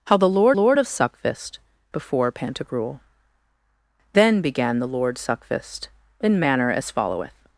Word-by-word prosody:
How 205 - +5
the 190 -1 +4
Lord 205 +8 +5
Lord 255 +4 +4
of 280 - +3
Suckfist - - -4 0.4
before 125 -3 -2
Pantagruel. - - -7 1.1
Then 210 0 +6
began 125 -6 -1
the 125 - -3
Lord 125 -1 -3
Suckfist 115 -2 -6 0.3
in 215 -2 +2
manner 130 -6 +2
as - - -3
followeth. - - -5
145 Hz, 135 wpm, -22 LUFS, 125-210 Hz, 1.1 s, Then